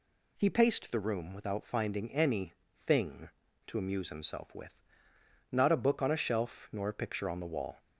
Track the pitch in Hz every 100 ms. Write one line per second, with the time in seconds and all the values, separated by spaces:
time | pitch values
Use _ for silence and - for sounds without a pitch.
0 | _ _ _ _ 202 190 233 - - 117
1 | 98 98 82 95 104 101 - 120 107 101
2 | 110 139 156 107 90 _ _ _ - 143
3 | 85 69 90 _ _ _ - 113 95 98
4 | 90 76 80 - - - - _ _ _
5 | _ _ _ _ _ 123 139 156 123 143
6 | 135 151 - 113 120 - - 104 101 -
7 | 117 - 95 87 87 78 67 - _